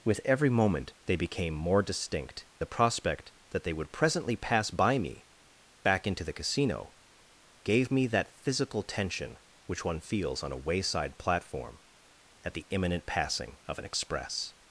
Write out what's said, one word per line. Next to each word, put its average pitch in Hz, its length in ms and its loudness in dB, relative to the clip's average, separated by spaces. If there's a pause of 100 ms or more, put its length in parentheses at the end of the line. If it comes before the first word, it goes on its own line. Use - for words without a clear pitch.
With 107 220 2
every 135 240 4
moment 104 440 4 (120)
they 95 100 4
became 82 380 -2
more 87 300 4
distinct, - 640 -6 (160)
the - 140 -4
prospect - 560 0 (200)
that 95 120 -2
they 85 100 -2
would 78 200 -6
presently 156 420 0
pass 110 340 0
by 107 300 2
me, 76 280 -6 (580)
back 95 220 2
into 92 180 -2
the 80 80 -6
casino, 92 640 -2 (680)
gave 120 280 4
me 131 180 2
that 107 320 0
physical 127 420 -2
tension 73 560 -4 (280)
which - 180 -4
one 82 160 -2
feels 82 420 -2
on 69 100 -4
a 65 60 -6
wayside 80 600 -2
platform - 600 -2 (680)
at 85 100 -8
the 85 160 -8
imminent 87 360 0
passing - 520 -4 (100)
of 78 100 -6
an 64 60 -12
express. - 720 -6 (160)